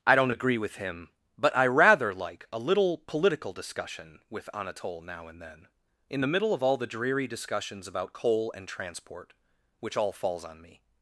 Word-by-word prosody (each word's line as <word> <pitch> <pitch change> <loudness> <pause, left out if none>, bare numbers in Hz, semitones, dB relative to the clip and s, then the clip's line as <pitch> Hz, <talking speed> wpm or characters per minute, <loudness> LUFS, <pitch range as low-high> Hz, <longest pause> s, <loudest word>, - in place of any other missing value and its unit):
I - - +9
don't 130 -1 +5
agree 125 +1 +1
with 105 -2 -6
him, 85 -4 -8 0.3
but - - +3
I 130 0 +6
rather 205 +12 +8
like - - -10
a 115 - -6
little 180 - +2
political 155 0 0
discussion 80 -1 -10
with - - -11
Anatole 85 -2 -8
now 85 -1 -12
and 85 +1 -19
then, 80 -1 -18 0.4
in 135 0 -2
the 130 - +2
middle 195 +7 +2
of 130 - -3
all 135 +1 +4
the 120 - -4
dreary 125 +4 -2
discussions 105 -4 -6
about 100 - -6
coal 110 0 0
and 95 -1 -15
transport, - - -11 0.5
which - - -8
all - - +1
falls 85 -1 -5
on 80 0 -16
me. 85 -1 -25
115 Hz, 190 wpm, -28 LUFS, 85-135 Hz, 0.5 s, I